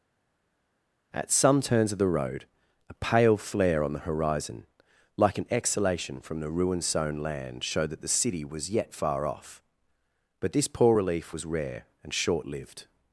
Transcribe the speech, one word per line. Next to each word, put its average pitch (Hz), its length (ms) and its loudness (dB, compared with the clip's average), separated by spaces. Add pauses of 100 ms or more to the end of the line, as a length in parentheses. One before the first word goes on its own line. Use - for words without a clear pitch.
(1120)
At - 160 -6
some 139 300 6
turns 110 320 2
of 98 60 -6
the 98 100 4
road, 69 380 -2 (420)
a - 60 -16
pale 113 420 4
flare 90 480 0
on 73 80 -2
the 76 80 -6
horizon, 76 680 -4 (500)
like 101 220 4
an 92 120 -6
exhalation 92 720 -2
from 80 200 -8
the 76 100 -4
ruin 90 300 0
sown 78 380 -2
land, 67 460 -6
showed 78 260 -2
that 69 120 -10
the 71 60 -8
city 85 360 -2
was 80 260 -8
yet 107 240 -2
far 73 320 -2
off; - 360 -8 (760)
but 92 140 -2
this 143 140 0
poor 117 280 6
relief 87 400 0
was 80 120 -8
rare 73 420 -6 (160)
and 76 100 -10
short - 340 0
lived. 69 400 -12 (260)